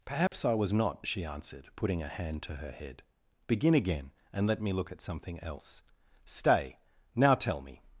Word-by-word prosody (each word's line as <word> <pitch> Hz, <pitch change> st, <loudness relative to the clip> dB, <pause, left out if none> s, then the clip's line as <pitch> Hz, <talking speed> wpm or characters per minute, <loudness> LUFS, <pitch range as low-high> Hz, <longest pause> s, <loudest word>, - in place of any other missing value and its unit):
"Perhaps 185 Hz, +3 st, +1 dB
I 120 Hz, -, +4 dB
was 105 Hz, -3 st, +1 dB
not," 110 Hz, -1 st, +1 dB
she 95 Hz, -5 st, -1 dB
answered, 75 Hz, -2 st, -7 dB
putting 95 Hz, -6 st, -1 dB
a 75 Hz, -, -7 dB
hand 80 Hz, 0 st, -6 dB
to -, -, -7 dB
her -, -, -9 dB
head. -, -, -13 dB, 0.4 s
"Begin 150 Hz, +8 st, +4 dB
again, 90 Hz, -, +1 dB, 0.2 s
and 100 Hz, +1 st, +1 dB
let 110 Hz, 0 st, +1 dB
me 105 Hz, -2 st, -1 dB
look 95 Hz, -1 st, -3 dB
at -, -, -10 dB
something 85 Hz, -2 st, -8 dB
else. 80 Hz, -4 st, -8 dB, 0.4 s
Stay! 65 Hz, -1 st, +4 dB, 0.4 s
Now 135 Hz, +2 st, +8 dB
tell 70 Hz, -, 0 dB
me." 65 Hz, 0 st, -17 dB
95 Hz, 190 wpm, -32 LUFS, 75-110 Hz, 0.4 s, Now